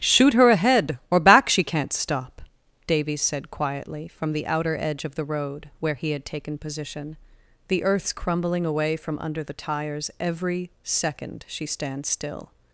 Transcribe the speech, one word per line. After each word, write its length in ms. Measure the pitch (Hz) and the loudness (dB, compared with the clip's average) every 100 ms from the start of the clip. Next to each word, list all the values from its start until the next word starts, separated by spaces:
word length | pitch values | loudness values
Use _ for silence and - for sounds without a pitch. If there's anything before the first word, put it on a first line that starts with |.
"Shoot 300 | - - 269 | 4 6 6
her 160 | 226 247 | 8 8
ahead, 480 | 196 220 254 151 135 _ | 8 4 4 2 -8 _
or 80 | 180 | 4
back 280 | 165 226 - | 8 8 8
she 160 | - | 0
can't 300 | 170 160 135 | 0 -2 -2
stop," 480 | - - 139 131 - - _ _ _ - | -6 -4 -4 -6 -18 -20 _ _ _ 0
Davies 340 | 156 147 147 | 0 0 -2
said 300 | - 143 - | -2 -4 -8
quietly, 560 | - 143 139 - 151 165 | -4 -4 -4 -8 -10 -12
from 260 | - 156 | -4 -2
the 140 | 151 - | -2 0
outer 280 | 160 160 | 0 0
edge 300 | 160 156 147 | -2 -2 -4
of 80 | 151 | -6
the 100 | 151 | -6
road, 460 | 147 151 143 147 147 - | -4 -4 -4 -8 -14 -4
where 140 | 160 | -4
he 160 | 143 156 | -2 -2
had 160 | 143 | -4
taken 320 | - 151 - 147 | -6 -10 -8 -8
position. 600 | 151 147 147 151 147 156 - - _ _ - | -8 -8 -8 -10 -12 -14 -20 -20 _ _ -2
"The 160 | 185 | 0
earth's 280 | 196 196 - | 2 0 -2
crumbling 560 | - - 175 175 175 | -4 -2 0 0 0
away 300 | 165 151 156 | 0 0 0
from 240 | 160 - 151 | -2 -4 -6
under 240 | 160 156 | -4 -6
the 80 | 156 | -8
tires 560 | 147 - 147 151 147 151 - | -10 -6 -4 -4 -6 -8 -6
every 540 | 175 165 180 180 180 _ | -4 -2 -2 -4 -6 _
second 580 | - - 160 143 - - - | -6 -2 -2 -4 -12 -12 -12
she 160 | - | -10
stands 420 | 147 - 143 135 143 | -8 -6 -6 -6 -6
still." 460 | - 147 - - _ _ | -6 -6 -8 -14 _ _